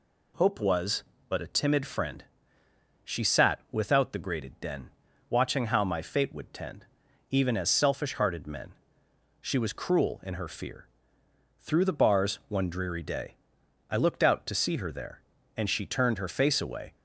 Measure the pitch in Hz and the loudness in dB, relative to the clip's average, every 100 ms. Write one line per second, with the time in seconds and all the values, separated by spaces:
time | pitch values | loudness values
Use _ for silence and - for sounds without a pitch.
0 | _ _ _ - 190 196 101 90 95 - | _ _ _ 2 2 4 2 2 0 -4
1 | - _ _ 92 85 - 147 147 - - | -6 _ _ -4 -2 0 2 0 0 -4
2 | 76 64 - _ _ _ _ _ _ _ | -4 -6 -18 _ _ _ _ _ _ _
3 | - - 110 - 123 73 _ 110 101 139 | -10 -4 0 4 4 2 _ -4 4 2
4 | 135 101 90 82 65 - 76 71 62 _ | 2 -4 -4 -6 -6 -10 -8 -8 -12 _
5 | _ _ _ 120 131 135 113 117 101 82 | _ _ _ 0 2 0 0 2 2 -2
6 | - 143 139 76 - - 76 - - _ | -2 -2 -2 -4 -12 -10 -10 -12 -20 _
7 | _ _ _ 135 127 110 87 - 143 139 | _ _ _ 0 2 0 0 2 2 2
8 | 139 - 104 85 76 71 92 - _ _ | -4 0 0 0 -6 -8 -10 -18 _ _
9 | _ _ _ _ - 135 113 - - 180 | _ _ _ _ -4 -2 -2 -4 0 2
10 | 98 58 95 87 85 - 76 - - _ | 2 -2 -6 -6 -8 -8 -10 -10 -20 _
11 | _ _ _ _ _ _ - 160 185 147 | _ _ _ _ _ _ 0 2 2 4
12 | 120 101 101 - _ 101 92 87 92 85 | 6 6 2 -4 _ 0 0 -2 -4 -4
13 | 80 71 55 - _ _ _ _ _ 110 | -4 -6 -6 -14 _ _ _ _ _ 0
14 | 160 - 151 107 - 101 - 156 90 67 | 0 2 2 2 -2 -2 -2 -2 -4 -6
15 | 58 - _ _ _ - 104 - 98 - | -10 -14 _ _ _ -4 -2 -2 -2 0
16 | 123 104 95 - 143 - 71 58 50 _ | 0 0 -4 0 0 2 -4 -6 -10 _